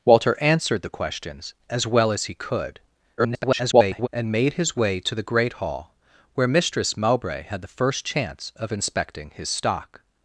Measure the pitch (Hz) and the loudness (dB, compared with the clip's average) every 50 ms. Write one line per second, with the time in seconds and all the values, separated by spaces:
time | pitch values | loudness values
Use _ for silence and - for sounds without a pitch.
0 | _ 123 117 113 - 120 110 - 147 151 160 165 - - 123 92 - - - - | _ 8 6 6 6 0 -2 2 2 2 2 2 2 -2 -2 -2 -2 -8 -8 -6
1 | 95 78 - - - 85 71 71 - - - _ _ - 117 120 - 113 117 117 | -6 -6 -6 -8 -10 -12 -12 -12 -16 -16 -18 _ _ -6 -4 -4 -2 2 4 4
2 | 113 110 107 101 - - 90 _ - - 127 101 73 67 - - _ _ _ _ | 4 4 0 -2 -4 -8 -8 _ -6 -6 -4 -4 -4 -8 -10 -16 _ _ _ _
3 | _ _ _ - - 117 120 - - 123 127 - 127 123 - 123 107 98 92 - | _ _ _ -2 0 0 0 -2 0 0 0 0 0 6 6 6 6 6 2 -4
4 | 117 - - 120 117 110 107 110 127 143 - - 175 - - 123 113 101 95 92 | -6 -4 -4 -4 -2 0 0 2 2 0 0 -2 -4 -2 0 0 0 0 0 -2
5 | - - 117 110 104 - 117 117 117 123 - - 95 82 71 67 - _ _ _ | -4 -6 -6 -6 -6 0 0 0 0 0 -4 -6 -6 -4 -4 -6 -10 _ _ _
6 | _ _ _ _ _ _ _ - 127 123 131 175 175 - - 123 95 - - 107 | _ _ _ _ _ _ _ 0 0 4 4 2 2 2 -2 -2 -2 -2 -2 0
7 | 107 110 127 120 - 90 76 69 78 - 104 92 90 - _ - 127 131 139 - | 2 2 2 2 0 -6 -8 -8 -8 -8 -10 -10 -10 -14 _ 0 0 0 0 -2
8 | - - - 156 123 80 69 - - - _ - 113 110 110 101 98 - _ - | -8 -4 -4 -4 -4 -4 -10 -12 -14 -16 _ -10 -6 -6 -4 -4 -4 -2 _ -4
9 | 85 - - 80 76 73 - - 80 - - - - 117 98 - - _ _ - | -4 -4 -8 -14 -14 -14 -14 -10 -8 -6 -6 -2 -2 -2 -2 -2 -6 _ _ -20
10 | _ _ _ _ | _ _ _ _